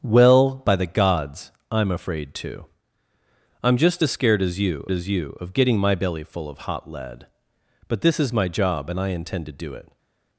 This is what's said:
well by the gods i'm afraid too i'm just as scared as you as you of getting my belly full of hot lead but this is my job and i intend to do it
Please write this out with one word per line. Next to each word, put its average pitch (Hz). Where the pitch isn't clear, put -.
well 127
by 104
the 90
gods 85
i'm 107
afraid 80
too 58
i'm 123
just 165
as 147
scared 110
as 90
you 90
as 90
you 87
of 90
getting 123
my 101
belly 87
full 78
of 71
hot 78
lead 64
but 113
this 165
is 135
my 104
job 85
and 87
i 95
intend 85
to 76
do 71
it -